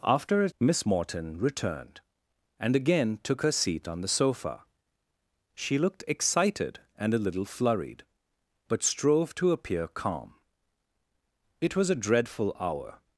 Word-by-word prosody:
After 205 -1 +3
a 195 - +3
Miss 135 +2 +3
Morton 85 -4 -2
returned, 95 - -3 0.6
and 120 +4 +1
again 135 - +3
took 135 0 -2
her 155 0 +3
seat 90 - 0
on 85 +1 -7
the 95 - -6
sofa. 135 -1 +1 0.9
She 140 - -1
looked 185 +4 0
excited 175 +6 +1 0.2
and 110 +2 0
a 115 - +3
little 95 -2 -2
flurried, 115 +1 -2 0.7
but - - 0
strove 150 +3 +3
to 180 -1 +3
appear 90 - -2
calm. - - -6 1.2
It 170 +3 -1
was 195 -1 +3
a 185 - +1
dreadful 115 -1 +1
hour. - - -6
125 Hz, 135 wpm, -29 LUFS, 95-160 Hz, 1.2 s, After